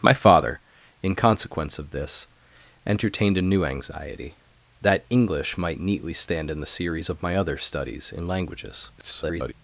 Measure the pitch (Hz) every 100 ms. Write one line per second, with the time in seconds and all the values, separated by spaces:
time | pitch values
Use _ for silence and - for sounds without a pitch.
0 | 117 139 107 85 60 - _ _ - _
1 | 95 95 117 110 - - 76 - 76 69
2 | 71 - - _ _ - - _ - 104
3 | 107 - 104 95 92 98 78 67 - 76
4 | 73 - - - _ _ _ _ 98 95
5 | - 123 113 82 - - 87 69 92 101
6 | 82 82 - 82 78 76 76 - 87 80
7 | 78 76 87 92 82 69 - 73 64 -
8 | - - 85 92 90 - - - - -
9 | - - 78 85 62 -